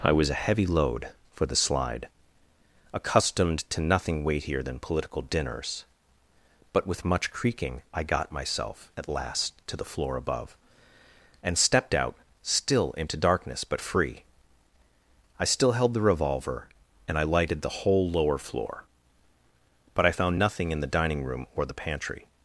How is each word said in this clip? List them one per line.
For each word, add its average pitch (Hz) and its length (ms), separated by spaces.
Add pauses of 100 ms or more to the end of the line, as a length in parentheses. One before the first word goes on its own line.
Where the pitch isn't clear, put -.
I 85 80
was 76 200
a - 140
heavy 107 200
load 73 440 (260)
for - 100
the 73 100
slide, - 520 (840)
accustomed 92 760
to - 120
nothing 82 420
weightier 73 400
than 64 160
political - 420
dinners, - 640 (880)
but 90 140
with 92 180
much 87 280
creaking 69 500 (100)
I 82 120
got 78 280
myself - 640
at - 140
last 65 420 (140)
to - 100
the - 80
floor 67 320
above, 64 400 (880)
and 87 140
stepped - 360
out, 64 200 (280)
still 104 540
into 80 220
darkness, 82 460
but - 180
free. - 420 (1120)
I 95 60
still 131 280
held 120 200
the 113 100
revolver, 76 680 (380)
and 80 120
I 76 60
lighted 82 360
the - 160
whole 95 340
lower 76 280
floor. - 460 (1080)
But 87 120
I 87 60
found 90 300
nothing 92 340
in 76 100
the 71 40
dining 78 380
room 64 220 (100)
or 73 80
the 69 100
pantry. - 520 (180)